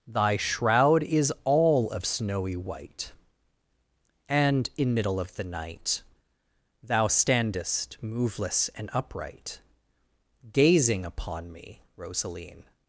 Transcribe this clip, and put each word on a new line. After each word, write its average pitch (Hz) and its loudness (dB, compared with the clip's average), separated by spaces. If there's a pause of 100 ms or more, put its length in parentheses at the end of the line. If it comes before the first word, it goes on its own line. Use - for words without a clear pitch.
Thy 104 2
shroud 131 4
is 147 2 (120)
all 143 4
of 104 -6
snowy 98 -2
white, 90 -10 (1160)
And, 143 2
in 127 2
middle 98 0
of 92 -6
the 101 -6
night, 82 -6 (800)
Thou 113 2
standest - 0
moveless 110 -2
and 107 -10
upright, - -8 (920)
Gazing 135 4
upon 85 -8
me, - -18 (140)
Rosaline! 87 -10 (240)